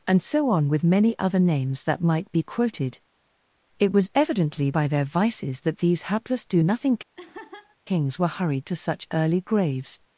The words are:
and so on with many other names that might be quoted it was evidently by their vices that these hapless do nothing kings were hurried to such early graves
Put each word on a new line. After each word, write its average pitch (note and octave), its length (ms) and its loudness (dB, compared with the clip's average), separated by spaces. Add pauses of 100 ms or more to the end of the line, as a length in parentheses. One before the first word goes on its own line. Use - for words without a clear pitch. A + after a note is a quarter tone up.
and F#3+ 140 4
so D4 280 0
on D#3+ 180 2
with D3+ 160 2
many G3+ 360 4
other F#3 200 0
names C#3 440 0
that - 180 -2
might E3+ 300 0
be E3 120 0
quoted G#3+ 560 -4 (800)
it G3+ 120 2
was F#3+ 220 2
evidently E3+ 580 0
by D3 180 0
their C#3+ 180 0
vices E3+ 560 -2
that D#3 180 -4
these F3 240 2
hapless A3 420 -4 (100)
do E3 80 4
nothing A3+ 360 2 (960)
kings C#3+ 240 -2
were F3 100 0
hurried D3 380 -4
to E3+ 100 -4
such - 360 -6
early D#3+ 280 0
graves D#3+ 600 -4 (160)